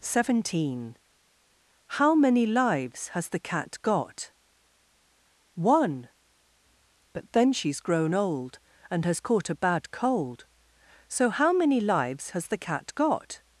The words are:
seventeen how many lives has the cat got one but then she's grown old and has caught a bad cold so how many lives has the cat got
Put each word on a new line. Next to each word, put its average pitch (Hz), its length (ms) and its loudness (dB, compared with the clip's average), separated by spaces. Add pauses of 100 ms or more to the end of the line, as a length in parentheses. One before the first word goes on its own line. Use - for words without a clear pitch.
seventeen 160 920 -2 (1040)
how 302 140 6
many 247 320 4
lives 214 600 -2
has 175 200 -6
the 165 100 -4
cat - 440 -6
got 175 480 -2 (1200)
one 170 560 2 (1040)
but - 200 -12
then 254 200 4
she's 147 260 -4
grown 165 360 0
old 156 420 -2 (320)
and 170 160 -2
has 170 140 0
caught 208 320 0
a 160 40 -2
bad 175 360 -2
cold 180 560 -4 (600)
so 247 220 0
how 302 240 2
many 302 260 2
lives 151 520 -2
has 175 160 -6
the 214 100 -4
cat - 380 -8
got - 480 -2 (160)